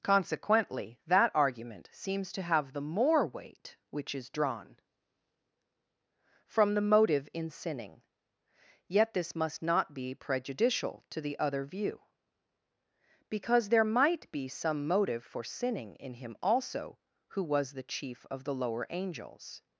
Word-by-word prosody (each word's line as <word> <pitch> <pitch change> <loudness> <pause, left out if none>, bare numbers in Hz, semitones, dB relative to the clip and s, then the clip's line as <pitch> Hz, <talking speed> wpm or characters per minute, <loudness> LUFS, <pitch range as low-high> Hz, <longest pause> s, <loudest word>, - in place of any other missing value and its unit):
Consequently 195 - +2
that 190 +7 +6
argument 120 -6 0
seems 195 -1 -4
to 195 - -4
have 155 -6 +1
the 145 - -4
more 230 - +3
weight - - -14
which 145 -1 -5
is 130 -3 -7
drawn 150 -3 -3 1.7
from 210 -1 +4
the 210 - +2
motive 210 -9 +5
in 165 -1 -4
sinning. 155 - -8 0.9
Yet 215 +4 +4
this 170 -3 -3
must 160 -1 -2
not 170 -2 +2
be 130 -2 -6
prejudicial 135 - -1
to 160 - -5
the 145 -1 -5
other 140 -2 0
view; 190 +9 -5 1.3
because 215 +1 +2
there 225 -1 +6
might 275 +9 +3
be 135 -3 -5
some 145 +2 -2
motive 175 - +1
for - - -7
sinning 185 - -4
in 135 -2 -11
him 120 -3 -11
also 245 +7 0 0.3
who 195 - -3
was 145 -4 0
the 135 -2 -8
chief 130 -2 -7
of 135 -1 -7
the 140 0 -2
lower 120 -2 -2
angels. 180 -1 -7
160 Hz, 140 wpm, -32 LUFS, 135-205 Hz, 1.7 s, that